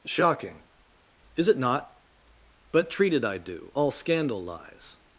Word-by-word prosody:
"Shocking! - - +1 0.7
Is - - +2
it 435 - +6
not? - - -1 0.7
But 165 +1 +3
treat 195 +2 +3
it 140 -5 +2
I 95 - -2
do, 90 +1 -13
all 145 0 +2
scandal 155 - 0
lies. 85 -2 -13
145 Hz, 140 wpm, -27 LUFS, -, 0.7 s, it